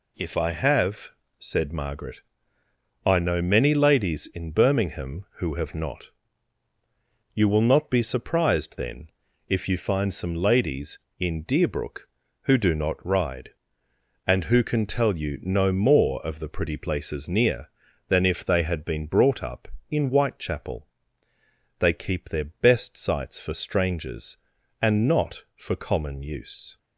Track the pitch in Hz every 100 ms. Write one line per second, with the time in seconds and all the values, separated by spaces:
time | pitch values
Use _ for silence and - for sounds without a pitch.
0 | _ - 85 87 85 80 131 139 92 107
1 | - _ _ _ - 85 76 80 71 71
2 | 69 - _ _ _ _ _ _ _ _
3 | 98 92 87 87 87 104 143 147 147 143
4 | 98 76 - 85 82 78 123 139 90 -
5 | 65 78 - - 85 73 80 80 78 57
6 | - _ _ _ _ _ _ _ _ _
7 | _ _ _ - 104 107 113 143 - 123
8 | 113 123 - 165 156 82 - - 62 57
9 | 78 _ _ _ _ 95 - 92 - 98
10 | 101 - 90 82 98 123 78 67 76 -
11 | _ _ 90 80 78 143 160 76 58 -
12 | - _ _ _ - 131 101 78 76 73
13 | 90 95 73 65 - _ _ _ _ _
14 | _ _ - 95 80 123 - 117 107 -
15 | 113 87 76 71 90 98 95 95 110 143
16 | 76 65 80 76 78 - 78 76 - 76
17 | - 73 69 98 117 62 - _ _ _
18 | _ 92 92 87 - 87 80 82 78 78
19 | 78 98 135 127 - 60 - - _ 151
20 | 139 135 139 - - 76 - 58 _ _
21 | _ _ _ _ _ _ _ _ 87 85
22 | - 92 - 80 73 _ 120 120 - -
23 | - 76 65 - - 78 - 101 92 87
24 | 65 57 - - _ _ _ _ 110 107
25 | 120 160 82 - _ _ - 95 - 90
26 | 73 69 69 71 - - - - _